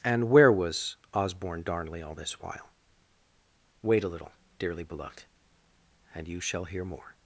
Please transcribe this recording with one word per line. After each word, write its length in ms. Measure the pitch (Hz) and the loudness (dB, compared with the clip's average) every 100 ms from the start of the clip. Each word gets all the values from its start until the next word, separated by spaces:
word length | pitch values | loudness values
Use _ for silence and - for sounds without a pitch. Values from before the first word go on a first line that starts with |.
And 280 | 120 120 117 | 0 0 8
where 200 | 143 139 | 10 10
was 440 | 98 85 80 - - _ | 6 0 -4 -8 -12 _
Osborne 480 | 101 98 90 95 85 | -2 -2 -4 -8 -6
Darnley 400 | 82 85 80 82 | -4 -6 -6 -10
all 140 | 78 | -10
this 260 | 78 85 - | -10 -12 -12
while? 300 | - - - _ _ _ _ _ _ _ _ _ _ _ | -12 -14 -16 _ _ _ _ _ _ _ _ _ _ _
Wait 200 | 110 110 | 2 2
a 40 | 98 | 2
little, 240 | 85 76 _ _ _ | -8 -14 _ _ _
dearly 260 | 90 85 | -6 -6
beloved, 420 | 82 78 69 - - _ _ _ _ _ _ _ _ | -10 -12 -12 -16 -20 _ _ _ _ _ _ _ _
and 120 | 82 80 | -14 -10
you 120 | 87 | -8
shall 240 | - 87 | -6 -6
hear 200 | 87 92 | -8 -8
more. 320 | 92 82 - - | -8 -12 -16 -20